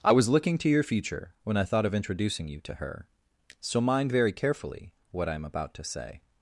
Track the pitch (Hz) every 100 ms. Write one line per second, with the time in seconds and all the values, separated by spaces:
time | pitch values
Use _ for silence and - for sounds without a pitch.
0 | - 123 113 151 175 165 156 147 147 110
1 | - - 87 _ - 104 95 110 104 104
2 | - 92 107 - 78 73 - - 71 -
3 | - _ _ _ _ - - 117 123 135
4 | 139 123 113 - 135 147 71 - - _
5 | _ 90 82 76 76 80 78 - 78 -
6 | 60 - _ _